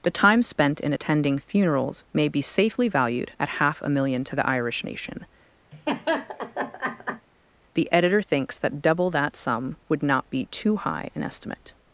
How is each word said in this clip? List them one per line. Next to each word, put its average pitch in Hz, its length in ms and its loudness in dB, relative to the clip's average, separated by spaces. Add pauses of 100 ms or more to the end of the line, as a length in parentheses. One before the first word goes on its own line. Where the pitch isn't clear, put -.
The 180 80 2
time 214 300 6
spent 143 380 2
in 147 140 0
attending 143 480 2
funerals 151 760 0
may 151 160 2
be 147 120 0
safely 220 460 2
valued 127 520 0
at 143 100 -2
half 147 340 0
a - 60 -4
million 135 360 0
to 135 120 -6
the - 100 0
Irish 120 380 -2
nation; - 420 -10 (2500)
the 165 160 0
Editor 180 320 4
thinks 139 360 -2
that 143 240 -4
double 175 300 2
that 147 240 -2
sum 131 420 -4 (100)
would 151 140 0
not 139 280 2
be 131 160 -4
too - 300 -2
high - 380 -6
an 151 80 -6
estimate. - 500 -10 (220)